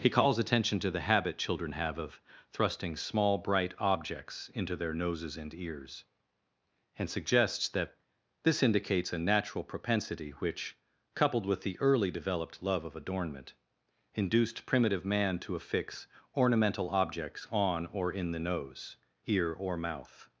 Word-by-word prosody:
He 125 - +7
calls 135 -1 +5
attention 110 -3 +3
to 95 - 0
the 90 -4 -3
habit - - +4
children 80 -3 -2
have 80 0 -2
of - - -8 0.3
thrusting 85 -2 -1
small 100 +4 +2
bright 95 -2 +1
objects 95 -1 -2
into 90 -1 -2
their 85 -2 -3
noses 85 -2 -3
and 75 -1 -9
ears, 80 -6 -9 0.9
and - - -2
suggests - - +3
that - - -2 0.5
this 160 -2 +4
indicates 100 -6 +3
a 85 - -1
natural 105 +5 +2
propensity 75 -3 -2
which, - - -3 0.4
coupled 115 -5 +2
with 100 -1 0
the 95 -3 -4
early 135 -8 +5
developed 90 -2 -4
love 95 -3 0
of 80 -1 -10
adornment, 80 -4 -5 0.6
induced 115 +3 +2
primitive 110 -8 +3
man 100 -2 +2
to - - -5
affix - - -4 0.3
ornamental 110 -8 +3
objects 95 0 -1
on 90 -6 +1
or 90 -3 -1
in 90 -3 -3
the 85 - -3
nose, 80 -6 -4 0.3
ear, 90 -6 +2
or 95 +1 -3
mouth. 80 -5 -7
95 Hz, 145 wpm, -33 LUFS, 85-105 Hz, 0.9 s, He